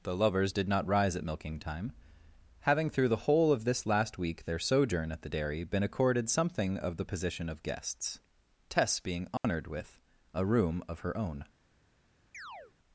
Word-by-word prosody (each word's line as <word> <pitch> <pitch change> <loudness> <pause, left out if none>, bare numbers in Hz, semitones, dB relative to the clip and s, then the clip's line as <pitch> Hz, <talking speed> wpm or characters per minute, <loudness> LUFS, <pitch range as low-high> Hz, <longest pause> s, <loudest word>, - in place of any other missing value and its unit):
The 90 -2 -3
lovers 95 -1 +3
did 100 0 -1
not 100 -1 +2
rise 100 -2 +3
at - - -5
milking 80 -1 -6
time, 85 - -7 0.7
having 150 +2 +3
through 130 -3 +3
the 115 - +3
whole 150 +7 +5
of 120 -6 +3
this 125 +1 +1
last 110 -1 +1
week 85 -2 -4
their 85 0 -3
sojourn 90 - +2
at 80 - -8
the - - -9
dairy 75 +1 -3
been 100 +4 -1
accorded 120 +2 +2
something 120 - +1
of 90 -3 -4
the - - -3
position 85 -1 -4
of 80 0 -9
guests, - - -4 0.5
Tess - - +3
being 90 0 -4
honoured - - -2
with - - -10 0.3
a 95 - -1
room 90 -6 +2
of 85 0 -8
her 90 +2 -4
own. 80 -10 -4
95 Hz, 175 wpm, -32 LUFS, 85-120 Hz, 0.7 s, whole